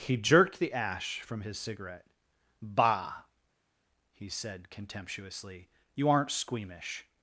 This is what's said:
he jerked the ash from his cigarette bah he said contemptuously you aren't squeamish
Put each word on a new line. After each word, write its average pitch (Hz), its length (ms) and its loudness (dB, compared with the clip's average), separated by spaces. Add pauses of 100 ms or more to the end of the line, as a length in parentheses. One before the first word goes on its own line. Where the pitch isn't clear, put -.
he 127 160 0
jerked 170 400 8
the 165 160 -2
ash 104 480 -4
from 110 200 -8
his 101 200 -8
cigarette 95 460 -10 (560)
bah 104 640 2 (920)
he 101 120 -12
said 92 400 -8
contemptuously 95 1000 -10 (260)
you 143 160 2
aren't 143 220 4
squeamish - 760 -6 (160)